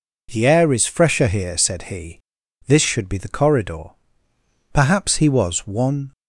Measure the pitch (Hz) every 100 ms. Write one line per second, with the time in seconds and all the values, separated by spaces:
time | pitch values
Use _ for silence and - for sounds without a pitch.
0 | _ _ - 110 123 165 165 120 - -
1 | 170 - 127 101 90 87 - 90 - 95
2 | 85 - _ _ _ _ - 151 - -
3 | 95 98 - - 147 143 92 80 80 _
4 | _ _ _ _ _ _ _ - 135 156
5 | - - 151 131 90 - - 101 131 143
6 | 139 _